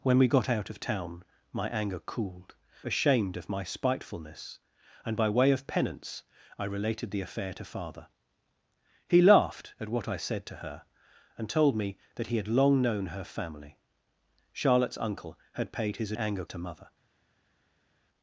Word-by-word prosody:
When 130 -1 +5
we 130 -1 +8
got 130 +1 +3
out 110 -4 0
of 105 - -13
town, 90 -6 -4 0.3
my - - -2
anger 105 -4 -2
cooled, 90 -2 -7 0.3
ashamed 110 -10 +3
of 90 - -9
my 95 -1 -3
spitefulness, 90 - -4 0.4
and 110 - -2
by 110 0 +2
way 125 +6 +5
of 135 0 +1
penance - - -3 0.4
I - - -3
related 105 +3 -3
the 100 - -2
affair 95 0 -5
to - - -10
father. - - -9 1.0
He 175 - +9
laughed 200 +3 +7
at 110 - -5
what 115 -2 -2
I - - -1
said - - -4
to - - -9
her, - - -10 0.5
and 110 - -6
told 150 -4 +4
me 100 -3 -3 0.2
that 115 -2 -4
he 120 - 0
had 105 -2 -3
long 135 +4 +5
known 105 -6 +1
her 90 +2 -7
family. 75 -9 -9 0.8
Charlotte's 125 -1 +3
uncle 100 -7 -5 0.2
had - - -4
paid 105 -2 -2
his 110 -2 -3
anger 105 -5 -2
to 85 - -10
mother. 85 -2 -10
105 Hz, 165 wpm, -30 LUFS, 95-125 Hz, 1.0 s, He